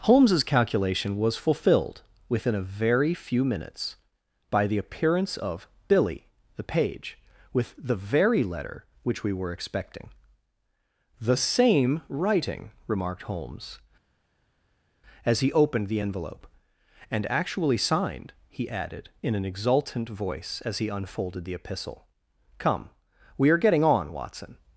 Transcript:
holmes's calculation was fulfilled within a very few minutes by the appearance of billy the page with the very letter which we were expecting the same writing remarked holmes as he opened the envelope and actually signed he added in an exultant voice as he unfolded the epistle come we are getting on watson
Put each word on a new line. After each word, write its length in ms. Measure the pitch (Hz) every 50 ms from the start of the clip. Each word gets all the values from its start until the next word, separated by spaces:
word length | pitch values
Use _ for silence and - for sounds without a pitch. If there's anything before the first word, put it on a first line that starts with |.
| -
holmes's 380 | - 240 277 269 214 190 151 -
calculation 720 | - 147 127 117 - - 104 95 95 92 - - 98 101
was 220 | 101 110 113 110
fulfilled 640 | - - 160 147 - - 202 160 101 73 - - - - _ _ _ _
within 280 | _ 123 - - 127 110
a 120 | 101 92
very 460 | 92 98 101 110 113 120 127 143 156 175
few 320 | - - - 120 120 131
minutes 520 | 135 110 82 - - - - - - - _ _ _ _ _ _ _ _ _ _ _
by 160 | - 104 104
the 140 | 101 107 101
appearance 580 | 95 _ - - - 160 170 180 196 - -
of 300 | - - 95 82 95 - _ _ _ _
billy 400 | _ 196 190 123 87 73 - _ _ _ _ _ _ _
the 80 | - -
page 560 | - - 170 139 92 - - - - - _ _ _ - - - - -
with 220 | 131 120 - -
the 180 | - 180 120 120
very 480 | 95 101 101 123 147 185 226 240 180 117
letter 420 | 92 85 78 71 - - - _ _ _ - _
which 200 | 123 113 - -
we 80 | 104
were 200 | 98 92 92 87
expecting 580 | 87 - - - - 98 - - - - - - - - _ _ _ _ _ _ _ _ _ _ _ _ _ _ _ _ _ _ _ _
the 180 | 110 110 127
same 640 | 123 - - - - 247 247 202 147 120 123 143 160 - -
writing 640 | 147 139 175 208 220 180 - - 76 50 50 104 - - -
remarked 360 | - 110 98 92 90 90 - -
holmes 540 | - 101 87 73 60 - - - - - - _ _ _ _ _ _ _ _ _ _ _ _ _ _ _ _ _ _ _ _ _ _ _ _ _ - - - -
as 140 | 120 117 -
he 220 | 131 139 - 160
opened 260 | 147 147 - 113 104
the 140 | 98 110 104
envelope 480 | 104 101 95 95 82 76 - - - - _ _ _ _ _ _ _ _ _ - - _
and 180 | 127 107 101 -
actually 480 | 120 143 180 - - 196 170 147 123
signed 560 | - - - 165 170 196 117 73 64 - - - _ _
he 220 | _ - - 120 -
added 400 | 113 98 85 85 - - - - _ _
in 140 | - - 110
an 100 | 101 95
exultant 640 | 95 92 98 104 123 127 147 147 - - 123 113
voice 540 | 113 110 95 104 92 73 - - - - -
as 160 | - 120 101 -
he 80 | 110
unfolded 560 | 104 104 98 98 - - - 98 92 87 95 85
the 120 | 92 90
epistle 520 | 82 _ - 98 - - - - - _ _ _ _ _ _ _ _ _ _ _ -
come 320 | - 160 110 65 - - _ _ _ _ _ _ - - -
we 120 | - 135 147
are 160 | 165 170 196
getting 180 | 214 185 147 156
on 300 | 160 135 98 78 73 82
watson 440 | 71 62 - - - - - - - _ _ _